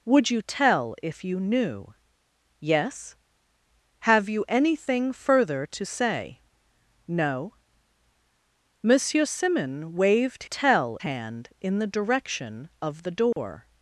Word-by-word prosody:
"Would 250 0 +5
you 230 -2 0
tell 205 - +2
if 160 +1 -8
you 185 0 -4
knew?" 195 - -2 0.7
"Yes." 155 - -1 0.9
"Have 220 -2 +5
you 215 -1 -2
anything 260 -1 +1
further 240 - +2
to 200 - -8
say?" 235 +5 -3 0.6
"No." 160 - -3 1.3
Monsieur 265 +6 +4
Simon 165 - -2
waved 210 +7 +2
tell 220 - +2
hand 115 -4 -8
in 190 +1 -2
the 215 +1 -1
direction 195 - -3
of 155 +1 -7
the 180 - -5
door. 230 +6 -2
205 Hz, 110 wpm, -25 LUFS, 155-250 Hz, 1.3 s, Would